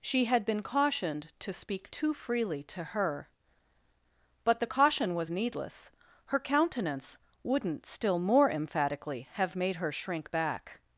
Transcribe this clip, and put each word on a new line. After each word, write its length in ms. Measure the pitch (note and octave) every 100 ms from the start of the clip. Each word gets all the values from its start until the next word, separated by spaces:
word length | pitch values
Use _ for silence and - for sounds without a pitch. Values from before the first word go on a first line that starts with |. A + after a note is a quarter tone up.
She 240 | - C4
had 200 | A#3 A#3+
been 180 | G3+ G#3
cautioned 680 | G3 C4+ C#4+ - E3 D3+ D3+ _
to 140 | -
speak 360 | F3+ - F#3+ -
too 220 | - D4+
freely 500 | D4 - A#3+ G#3+ C#3+
to 200 | - -
her; 460 | D#3 G#3+ F#3 C#3+ C3 _ _ _ _ _ _ _ _ _ _ _
but 160 | - A#3
the 80 | A#3
caution 460 | C4 D4 - G#3
was 180 | E3+ D#3+
needless, 640 | F3 A#3 C#3+ C3+ - - _ _ _ -
her 120 | C4+
countenance 800 | - D4 E4+ C4 E3+ C#3 - - _ _
wouldn't 420 | G#3 C#4 F#3 D3+
still 340 | - - G#3+ F3
more 300 | F3+ B3+ C#4+
emphatically 760 | D3+ D#3 E3 C#3+ D3 - B2+ C3
have 220 | - F#3
made 220 | F#3 F#3 E3+
her 140 | E3
shrink 400 | D3 - E3+ -
back. 480 | D#3+ D#3+ A2+ - - _